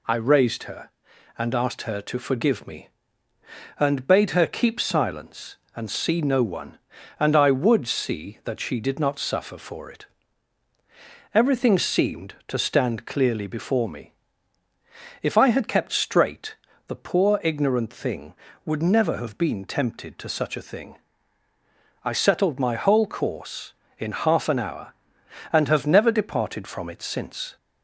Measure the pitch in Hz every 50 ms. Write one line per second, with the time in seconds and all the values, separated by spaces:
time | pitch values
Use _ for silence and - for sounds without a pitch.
0 | _ - 117 117 110 123 147 143 127 113 - - - - 92 92 - - _ _
1 | _ _ - - _ _ _ - 117 120 120 123 123 123 - - - 123 107 101
2 | - - - 123 - - 135 117 131 147 120 - - - 80 76 - _ _ _
3 | _ _ _ _ _ _ _ _ _ - - - - - - - 151 143 143 131
4 | 127 - 185 208 208 - - 180 170 - - - - 226 226 226 - - - 156
5 | 127 95 78 76 69 - - - - - - _ _ _ _ 120 113 104 - -
6 | - - 165 170 151 139 135 135 120 98 85 80 73 71 - - _ _ - -
7 | - - - _ 151 151 147 151 143 143 135 131 147 208 240 196 127 - - -
8 | - - 107 78 80 98 - - _ - 110 - - - 127 117 107 135 135 147
9 | 151 139 147 - - - - 85 - - 92 85 - - 85 80 73 71 - -
10 | - _ _ _ _ _ _ _ _ _ _ _ _ _ _ _ _ _ _ -
11 | - - - - - _ - 208 240 269 269 - - 240 202 170 - - - -
12 | 147 101 78 85 92 98 - - _ - - 127 - - - 147 127 123 117 110
13 | - - - 143 135 123 117 107 104 95 104 113 - - 139 127 117 98 76 73
14 | - - _ _ _ _ _ _ _ _ _ _ _ _ _ _ _ _ _ -
15 | - - - - - 151 - 208 262 262 208 269 220 - - 196 - - - -
16 | - - - 180 139 92 - - - - - _ _ _ _ _ _ - 127 -
17 | _ - - 180 190 208 208 202 - 165 156 143 147 139 127 123 113 110 - -
18 | - 131 101 71 73 78 - _ - - - _ _ 156 156 147 160 175 202 226
19 | 214 175 113 92 120 113 104 _ 175 156 117 95 95 - - - 135 117 - -
20 | - 80 - - - 107 - - 117 - - 113 - - - 85 78 - - -
21 | _ _ _ _ _ _ _ _ _ _ _ _ _ _ _ _ _ _ _ _
22 | _ 123 117 - - - 175 - 202 170 135 131 131 123 117 110 - 196 208 220
23 | 220 214 - - 143 104 80 78 - - - - - - _ _ _ _ _ _
24 | 113 107 104 - - 156 165 147 - - 143 127 107 85 69 76 - - _ _
25 | _ _ _ _ _ _ - - - - - 160 151 127 156 143 127 147 160 202
26 | 220 240 214 220 208 - - 127 110 101 - 110 92 - - - 87 85 85 _
27 | - - - - 92 - - - - - - _ _ _ _ _